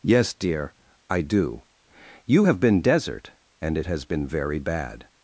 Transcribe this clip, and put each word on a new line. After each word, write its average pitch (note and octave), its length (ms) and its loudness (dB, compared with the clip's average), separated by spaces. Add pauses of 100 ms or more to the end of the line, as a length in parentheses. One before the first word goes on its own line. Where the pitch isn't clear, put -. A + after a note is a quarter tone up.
"Yes, A2+ 320 2
dear, D#2 400 -4 (360)
I F#2 120 0
do. D2 420 0 (640)
You F3 200 4
have C3+ 160 2
been G#2+ 200 4
desert, A2+ 520 -2 (280)
and D#2+ 160 -4
it D#2 100 -4
has E2 200 -6
been D2+ 200 -4
very D2 340 -4
bad." C#2 500 -8 (140)